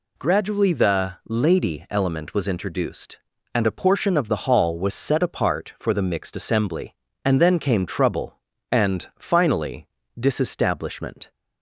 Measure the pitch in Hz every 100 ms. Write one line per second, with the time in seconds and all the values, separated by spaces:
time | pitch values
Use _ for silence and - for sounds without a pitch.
0 | _ _ 147 196 196 208 202 135 107 98
1 | 92 90 - 113 143 185 110 71 - 104
2 | 92 80 76 104 92 90 101 90 78 -
3 | - - _ _ _ 120 113 - 185 196
4 | 202 170 107 107 - 120 85 82 95 -
5 | - 151 180 - 101 78 - - - 104
6 | 95 82 - 92 - 110 104 80 64 _
7 | _ _ 139 135 175 175 143 110 92 -
8 | 131 82 65 _ _ _ _ 123 101 95
9 | - _ - 170 175 95 73 65 - _
10 | _ - 127 - 127 - 104 87 78 -
11 | 73 - - _ _ _